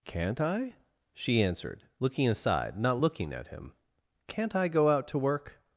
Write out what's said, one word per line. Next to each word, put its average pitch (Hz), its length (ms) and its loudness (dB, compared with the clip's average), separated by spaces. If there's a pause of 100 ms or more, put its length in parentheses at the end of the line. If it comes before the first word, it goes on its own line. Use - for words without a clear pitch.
"Can't 92 360 -4
I," 220 340 -4 (380)
she 117 280 2
answered, - 420 -2 (140)
looking 131 300 2
aside, 76 480 0
not 120 220 0
looking 123 360 0
at 62 160 -10
him, - 260 -14 (520)
"can't 214 300 -6
I 185 120 2
go 156 220 6
out 143 180 2
to 151 100 -4
work?" 139 420 -2 (160)